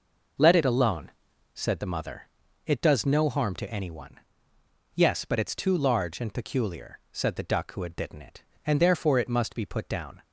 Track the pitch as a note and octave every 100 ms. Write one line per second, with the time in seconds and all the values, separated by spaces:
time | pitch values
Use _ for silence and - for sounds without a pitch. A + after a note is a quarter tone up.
0 | _ _ _ - D3+ F3+ C3+ A#2+ A#2+ E2+
1 | C#2 _ _ _ _ - - F#2+ F#2+ E2+
2 | D2 - - _ _ _ - D3 D#3+ C3+
3 | C#3+ D3 D#3 C3 A2 F2+ A2+ G#2+ F#2 D#2+
4 | C#2 - _ _ _ _ _ _ _ -
5 | D#3+ F#2 - A2 G#2+ - F#3+ F3+ C#3 A2+
6 | F2 - A2+ - - C3+ G#2+ E2 A#1 -
7 | _ - A#2 F#2+ F2+ G2 - - F2 -
8 | E2 D2+ D2 - _ _ - D3 F3 F3
9 | D#3 C3 A#2 A#2+ A2+ - G2+ A2+ - F#2+
10 | D2 F#2 _